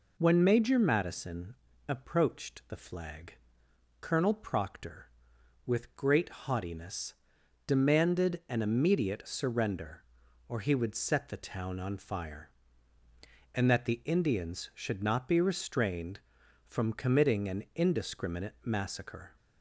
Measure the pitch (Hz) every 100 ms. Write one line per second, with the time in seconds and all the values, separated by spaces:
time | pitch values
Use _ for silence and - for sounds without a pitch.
0 | _ _ 165 175 180 220 220 262 190 110
1 | 90 - 87 85 92 - _ _ - 131
2 | - 170 151 - - - _ - - 90
3 | 80 76 85 - _ _ _ _ _ _
4 | - 165 185 220 - 113 98 - - -
5 | - _ _ _ - _ - 120 - -
6 | 139 147 175 - - 120 87 82 85 -
7 | - - _ _ _ _ - 135 135 151
8 | 170 175 185 165 - 120 107 117 160 190
9 | 98 107 - - 131 117 107 90 78 80
10 | _ _ - _ - 117 101 139 113 -
11 | - 143 - 104 - 95 92 92 95 101
12 | - 95 82 - - _ _ _ _ _
13 | _ - - - _ - 127 120 123 120
14 | - 175 160 107 85 90 - - - 98
15 | 107 120 127 170 185 170 - 135 107 87
16 | 85 98 _ _ _ _ _ - 110 110
17 | 127 131 147 104 101 95 - - 175 135
18 | - - 92 87 101 - 123 107 95 -
19 | - 82 87 _ _ _